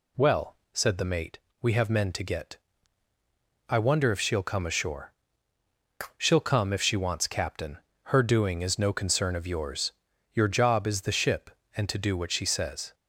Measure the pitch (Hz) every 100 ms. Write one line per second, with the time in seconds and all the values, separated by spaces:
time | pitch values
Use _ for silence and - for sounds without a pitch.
0 | _ - 143 90 - _ _ - 117 90
1 | 92 87 80 - _ _ 120 110 107 110
2 | 98 - 95 85 - - _ _ _ _
3 | _ _ _ _ _ _ - 117 113 151
4 | 131 98 - 107 - 101 85 - 85 69
5 | - _ _ _ _ _ _ _ _ _
6 | - _ - 160 - 131 98 98 - 104
7 | 92 82 - - 85 - 78 73 _ _
8 | - 135 117 113 101 85 90 - 101 -
9 | 95 - 92 87 87 85 71 - - _
10 | _ _ _ - 107 98 120 113 107 101
11 | - - - 87 - _ _ - 104 104
12 | 101 92 87 - 98 - 78 69 - _